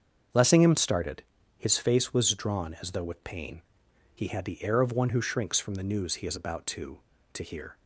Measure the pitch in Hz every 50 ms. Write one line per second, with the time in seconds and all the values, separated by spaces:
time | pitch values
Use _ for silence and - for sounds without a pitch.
0 | _ _ _ _ _ _ _ 120 123 - 170 165 170 170 156 - - - 104 87
1 | 82 65 67 - - _ _ _ _ _ _ _ - 110 - - - 123 120 127
2 | - - - 123 117 - 107 - - 107 101 98 85 80 82 - - - 92 98
3 | 87 85 85 _ _ - 104 87 76 65 71 82 _ _ _ _ _ _ _ _
4 | _ _ _ - 107 90 - 101 92 - 85 - - 101 110 123 131 120 113 120
5 | 127 123 110 120 110 - - 127 107 - - - - - 101 95 95 98 104 104
6 | 92 82 - - - 85 - 90 - 85 82 78 - - - - 78 67 73 -
7 | _ _ _ _ _ _ _ - - - 85 78 64 60 - _ _